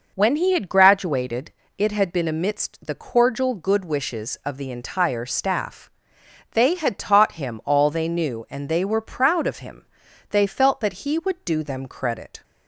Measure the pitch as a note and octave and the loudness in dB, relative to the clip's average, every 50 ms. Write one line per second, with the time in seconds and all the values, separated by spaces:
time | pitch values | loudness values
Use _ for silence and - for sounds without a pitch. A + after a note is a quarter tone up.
0 | _ _ _ F#3 G3+ A#3 C#4+ D4+ F4 F#4+ F#4 D#4 G3 - - F#3+ F#3+ F#3+ G3+ F#3+ | _ _ _ 0 2 2 2 2 2 2 0 0 -2 0 4 6 8 8 6 6
1 | - E3+ D3 B2+ B2+ B2+ A#2 B2 D3 - _ _ _ _ _ - G#3 G#3+ G#3 G#3 | 0 -2 -2 -2 -2 -2 -6 -6 -8 -10 _ _ _ _ _ -4 -2 -2 2 0
2 | G3+ F3 - F3+ E3 E3 D#3 D#3+ E3+ G3+ - - - - - - - - C#3+ _ | 0 0 0 -2 0 0 -2 -2 -2 -2 -4 -4 -10 -10 -10 -14 -8 -8 -8 _
3 | - - - A#3+ A#3+ B3 A3+ - C4 B3+ A#3+ F3+ - F#3+ G3+ G3+ F#3 E3+ D3+ C#3+ | -10 0 2 4 4 4 2 0 -2 -2 -2 -2 0 0 0 0 0 -2 -2 -2
4 | C3+ - - A2 G#2+ B2 - - _ C#3+ C3+ C3+ C#3+ C3 B2 A#2+ A#2+ - - F#3+ | -2 -4 -6 -8 -8 -8 -10 -8 _ -8 -6 -6 -8 -8 -8 -8 -10 -8 -2 -2
5 | F3+ D#3 B2+ A#2 A#2+ - - - - G3 F3+ D3 A2+ - - - - _ _ _ | 0 0 0 -4 -4 -6 -6 -4 -2 -2 -2 -2 -4 -6 -10 -18 -20 _ _ _
6 | _ _ _ _ _ - - - _ _ _ A3+ A#3+ D4 F#4 F4 D#4+ C4+ G3+ - | _ _ _ _ _ -20 -20 -20 _ _ _ 2 2 2 2 0 -2 -4 -4 -4
7 | - - G3+ G3+ G#3+ - - D#3+ D3 B2 A2+ A2 _ - D3 C#3+ D3 D3+ D3 E3 | 0 4 6 4 4 4 0 -6 -6 -6 -6 -6 _ 0 2 4 4 2 2 0
8 | D#3+ E3 E3+ E3+ E3 C#3+ A#2+ A2+ - _ C#3 C#3 C#3+ C#3 D#3+ F3 F#3 G3+ A3 A3 | -2 0 0 0 0 -2 -2 -6 -8 _ -8 -8 -4 -2 -2 -2 0 0 -2 -2
9 | A3 - - - B3+ D4 F4+ F4 A3+ D#3 A#2+ - C3 - A#1 A#1 _ _ _ _ | -4 -6 -2 0 2 2 2 2 -2 -2 -4 -4 -12 -14 -14 -16 _ _ _ _
10 | _ _ - _ _ _ - G#3 G#3 G3+ - - C4 C4+ - _ - G#3 - - | _ _ -20 _ _ _ 2 2 2 2 2 2 2 2 2 _ -4 -4 -4 -4
11 | - C#4 D4+ E4 - F#4+ F4+ _ _ - D#3+ D#3 D#3 - C3+ C3 C3+ C3 - - | -4 -4 -4 -2 -2 -4 -6 _ _ -2 -2 -2 -2 -4 -6 -6 -8 -10 -8 -4
12 | - A#2+ A#2 - D#2 - - - _ _ _ _ _ | -2 -2 -2 -4 -8 -16 -18 -20 _ _ _ _ _